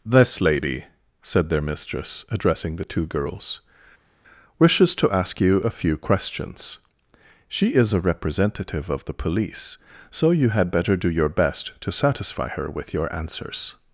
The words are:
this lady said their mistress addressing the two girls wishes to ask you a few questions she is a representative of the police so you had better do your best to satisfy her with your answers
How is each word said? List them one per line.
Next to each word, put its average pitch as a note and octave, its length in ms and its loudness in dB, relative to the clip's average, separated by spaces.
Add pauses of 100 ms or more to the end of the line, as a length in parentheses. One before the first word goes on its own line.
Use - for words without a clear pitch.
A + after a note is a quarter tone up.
this B2 360 6
lady C#2+ 440 0 (360)
said E2 280 0
their D#2 120 2
mistress - 680 -6
addressing E2+ 480 0
the F2+ 120 -8
two E2 160 -2
girls - 560 -6 (1000)
wishes E3+ 340 4
to - 160 0
ask F#2 300 -2
you F#2+ 220 4
a A2 100 0
few D#2 260 -2
questions - 800 -4 (720)
she - 260 0
is A#2 180 4
a F#2+ 80 2
representative E2+ 920 -2
of C#2 160 -2
the - 80 -8
police - 640 -4 (340)
so D#3+ 180 2
you D3 200 4
had G2 200 2
better F2 260 2
do F2+ 140 0
your D#2+ 200 2
best D#2 500 0
to - 100 -6
satisfy G2 600 -2
her - 200 -6
with - 240 -8
your D#2+ 180 -2
answers - 640 -8 (200)